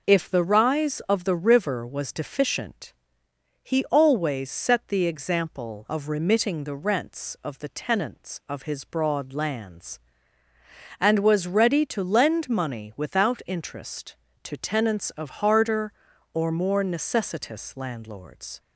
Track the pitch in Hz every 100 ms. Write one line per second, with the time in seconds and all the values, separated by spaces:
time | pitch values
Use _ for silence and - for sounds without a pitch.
0 | - 196 - 180 175 208 240 294 302 -
1 | - 202 180 175 196 240 165 123 120 143
2 | 139 - 151 - 269 - 95 - - _
3 | _ _ _ _ _ _ - 262 - 285
4 | 311 233 165 135 135 - - 240 _ 196
5 | 175 160 - 170 165 - 117 104 110 151
6 | 143 151 170 220 220 165 143 143 185 185
7 | 95 - - - 139 139 147 - - 220
8 | 135 78 - - - 139 - 143 - 165
9 | 156 143 131 139 151 127 98 85 - -
10 | _ _ _ _ _ _ _ - - -
11 | 208 214 208 208 175 196 233 285 302 -
12 | 180 214 294 330 302 214 160 117 107 123
13 | 147 190 214 247 - 180 - 117 - -
14 | - - _ _ - 139 - 214 226 214
15 | - - 151 - 208 220 220 220 214 _
16 | _ _ _ 165 165 165 185 196 190 170
17 | - 240 - - - 110 - - 131 117
18 | 110 101 87 - - - _